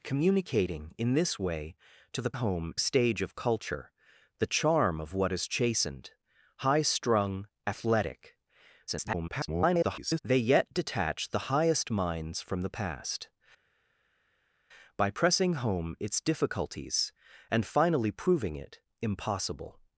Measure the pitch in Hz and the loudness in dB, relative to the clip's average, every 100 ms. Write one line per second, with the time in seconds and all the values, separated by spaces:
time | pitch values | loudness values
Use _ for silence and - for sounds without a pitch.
0 | - 139 170 196 180 117 90 78 78 - | -2 2 4 4 2 0 2 -2 -8 -2
1 | 117 135 170 - 92 80 78 - - - | 2 2 2 0 -2 -2 -6 -14 -20 -20
2 | _ - 117 120 113 87 82 - - 131 | _ -6 -6 -2 0 0 -2 -4 0 2
3 | 120 101 92 - 123 113 - 73 - _ | 2 0 -4 -2 0 0 -2 -8 -8 _
4 | _ _ _ _ 107 - 151 160 107 80 | _ _ _ _ -2 2 2 4 2 0
5 | 78 95 95 92 - - 120 113 82 67 | -4 0 0 0 -4 0 0 0 -2 -6
6 | - _ _ _ _ - 135 151 147 - | -16 _ _ _ _ -4 2 2 2 0
7 | 120 110 101 95 101 _ - 98 113 110 | 2 2 2 -4 -10 _ -8 -4 2 2
8 | 85 64 - _ _ _ - - - - | 0 -8 -20 _ _ _ -20 -20 -8 -8
9 | - 85 85 - - 82 165 175 98 - | -2 -2 -2 -4 -4 2 2 4 2 -2
10 | - 160 107 131 113 139 - - - - | -4 -4 2 2 6 4 2 -4 -4 -2
11 | 80 - - 104 - 139 165 151 - 107 | -2 -2 -4 -4 0 2 2 2 0 0
12 | 87 82 80 82 - 90 92 - 98 67 | 0 -2 -4 -8 -4 -4 -2 -4 -4 -4
13 | - - - _ _ _ _ _ _ _ | -8 -10 -12 _ _ _ _ _ _ _
14 | _ _ _ _ _ _ _ - - - | _ _ _ _ _ _ _ -20 -18 0
15 | 101 - 170 170 180 156 120 92 82 80 | 0 4 2 4 2 2 0 0 -2 -4
16 | 107 - - 156 139 - 80 - 67 - | -4 -2 0 0 0 0 -4 -6 -4 -4
17 | - _ _ - - 117 107 147 170 151 | -4 _ _ -20 -2 -2 2 2 4 4
18 | 110 - - 175 101 73 67 - _ _ | 0 0 2 2 0 -6 -12 -18 _ _
19 | 113 95 - 98 - 78 - - _ | -4 -2 -2 -2 -4 -8 -10 -16 _